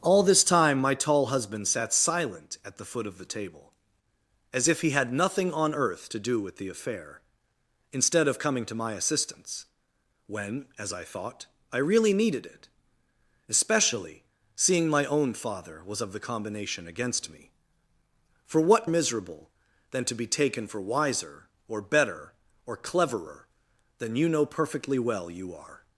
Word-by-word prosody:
All 195 +4 +6
this 195 -1 +9
time 165 -7 +5
my 135 +1 +2
tall 140 0 +2
husband 110 -6 -3
sat - - +1
silent - - +2
at - - -16
the - - -12
foot 115 -2 -7
of 100 -2 -11
the 95 - -15
table, 85 -9 -10 0.8
as 130 +4 +3
if 165 0 +3
he 165 - +2
had 135 -4 +1
nothing 185 +4 +1
on 155 -1 0
earth 145 - -3
to 115 - -7
do 120 +2 -1
with 95 -4 -9
the 95 -1 -9
affair, - - -10 0.7
instead 145 +4 +4
of 135 - -2
coming 130 -6 -2
to 110 - -9
my 115 -1 -5
assistance, 100 - -2 0.6
when, 105 +6 -8
as 100 -4 -6
I 85 -1 -9
thought, - - -11 0.3
I 120 - -1
really 210 +8 +4
needed 220 +2 0
it, - - -21 0.8
especially - - +3 0.3
seeing 175 -3 +4
my 145 -2 +2
own 145 -3 0
father 80 -5 -9
was 105 +3 -6
of 105 -5 -6
the 105 - -9
combination 105 -6 -7
against 120 +8 -3
me; - - -25 0.9
for 160 - +2
what 200 +5 +5
miserable 125 - -2 0.4
than 125 -2 -4
to 125 - 0
be 120 0 -6
taken 125 -4 0
for 105 - -9
wiser 135 +7 -2 0.2
or - - -6
better - - +1 0.3
or - - -9
cleverer - - -3 0.5
than 115 -1 -6
you 165 +4 +2
know 150 -2 +2
perfectly 150 -4 -3
well 100 -8 -3
you 90 0 -11
are. - - -20
130 Hz, 165 wpm, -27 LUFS, 105-155 Hz, 0.9 s, this